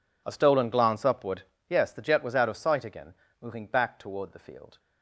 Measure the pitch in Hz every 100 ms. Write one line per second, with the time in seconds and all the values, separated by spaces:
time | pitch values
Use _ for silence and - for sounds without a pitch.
0 | _ _ - - 147 139 117 123 117 110
1 | 135 120 98 95 - _ _ 175 107 -
2 | 120 151 127 127 117 104 160 147 117 82
3 | 73 - _ _ 120 113 104 131 117 _
4 | 104 98 95 - - 65 - _ _ _